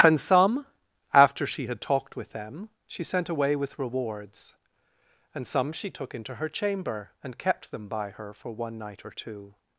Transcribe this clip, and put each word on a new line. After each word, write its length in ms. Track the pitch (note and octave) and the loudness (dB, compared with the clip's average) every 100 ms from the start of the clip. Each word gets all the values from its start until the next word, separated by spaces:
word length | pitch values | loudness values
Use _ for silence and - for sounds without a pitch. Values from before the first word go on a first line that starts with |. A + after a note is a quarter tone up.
And 160 | E3 D#3 | 8 6
some, 460 | - F#3 G3 B3 - _ _ _ _ | 6 6 6 2 -6 _ _ _ _
after 320 | C#3+ C#3 - | 8 8 6
she 220 | C#3 - A2 | -6 -4 -6
had 160 | A#2+ | -6
talked 340 | - C#3 - - | -2 -2 -2 -10
with 160 | G#2+ | -8
them, 380 | A2+ G#2+ C#3+ G#3+ _ _ | -8 -10 -10 -14 _ _
she 160 | - | -8
sent 240 | - F#3 E3+ | -2 -2 -2
away 260 | D#3 C#3 | 0 2
with 240 | D3 C#3 - | 2 -2 -4
rewards; 800 | C3 B2+ A#2+ G#2 G#2 - - _ _ _ _ _ _ _ _ | -4 -2 -4 -6 -10 -12 -14 _ _ _ _ _ _ _ _
and 120 | D3 B2+ | -8 -2
some 280 | C#3 C3 | -2 -2
she 160 | D#3 E3 | -4 -10
took 240 | - C3+ | -8 -10
into 220 | A#2+ A2 A#2 | -8 -10 -6
her 120 | D#3 | -6
chamber 640 | - G#3 G3 F3 G#2+ G2+ _ | -2 -2 -2 -4 -6 -8 _
and 160 | C3 A#2+ | -12 -4
kept 320 | F#3 - - | -2 -2 -6
them 180 | B2+ G2+ | -12 -6
by 240 | A2 G#2 | -6 -6
her 200 | G2+ G#2 | -8 -12
for 220 | G#2 B2 | -10 -12
one 240 | A2 A#2 A2+ | -6 -6 -6
night 240 | G#2 G#2 | -10 -12
or 60 | A2 | -14
two. 460 | - - G#2 G2+ G2+ _ | -12 -12 -12 -14 _ _